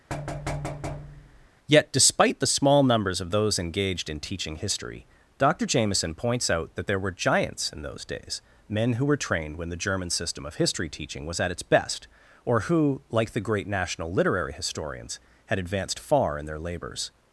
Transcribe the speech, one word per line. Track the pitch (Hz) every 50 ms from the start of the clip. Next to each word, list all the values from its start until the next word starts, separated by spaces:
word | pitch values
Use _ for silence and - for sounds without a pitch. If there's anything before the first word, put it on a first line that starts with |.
| _ _ - 151 147 - 156 143 - 147 147 - - - - - - - - - - - - - - - - - - _ _ _ _
Yet, | - 147 151 - _
despite | - 127 - - - - 208 135 131 _
the | 135
small | - - - 139 139 143 143 139
numbers | 127 120 110 101 95 90 90
of | 95 82
those | 95 104 107 107 98 -
engaged | 87 82 80 98 98 95 92 87 - -
in | 78 73
teaching | - - 98 90 - 78 78
history, | 82 - 98 - - - 60 58 60 - - - _ _ _ _
Doctor | _ 135 143 170 - 240
Jameson | 202 - 135 110 104 98 - - 82 80
points | - - 120 120 123 - -
out | 92 82 80 - _
that | - 92
there | - 101 95
were | 95 98
giants | 90 - - 135 151 202 180 - - - - -
in | - 78
those | 73 67 - - -
days, | - - - - - - - _ _ - - _
men | - 107 107 113 127 117
who | 113 139
were | 143 147
trained | 139 - - 104 85 78 76 76
when | 85 85 85
the | 87
German | 82 - 104 95 95 90 87
system | - - 87 - - - 65
of | 73 -
history | - 165 165 - - 92 76
teaching | - - 76 - - 65 71
was | 80 85 98
at | 98 90
its | 87 - -
best, | _ 160 120 - - - - - - _ - - - - - _
or | - 123 110
who, | 101 - 170 160 151 143 135 143 - _
like | - 113 113 -
the | - 123
great | 95 113 107 101 80
national | 98 104 95 90 - - - 85 82
literary | 90 131 180 180 117 92 78 65 69
historians, | - - - - - 82 73 65 60 60 - - - _ _ _ _ _
had | - 113 98
advanced | 92 85 101 98 90 - - -
far | - - 151 139 110 82 73
in | 73 73
their | 78 78 76
labors. | 78 87 87 82 - 58 - - - - _ _ _ _